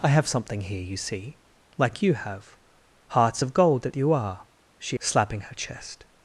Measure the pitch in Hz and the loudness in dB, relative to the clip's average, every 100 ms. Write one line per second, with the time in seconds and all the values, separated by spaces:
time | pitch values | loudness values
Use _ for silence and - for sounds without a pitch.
0 | 156 147 - 131 - 104 92 98 90 95 | 6 4 4 -2 -4 -8 -6 -8 -6 -8
1 | - 101 110 - _ _ _ - 127 - | -6 -8 -10 -16 _ _ _ -2 -2 2
2 | 196 120 107 98 - - _ _ _ _ | 2 2 -4 -12 -16 -20 _ _ _ _
3 | _ 123 113 - 131 156 180 131 139 139 | _ 4 4 2 0 4 4 4 -2 0
4 | 139 151 101 92 - _ _ _ - 123 | 2 2 0 -8 -16 _ _ _ -8 -4
5 | - 135 104 107 - - - - - - | 0 2 0 -4 -10 -12 -12 -12 -16 -18
6 | - _ | -20 _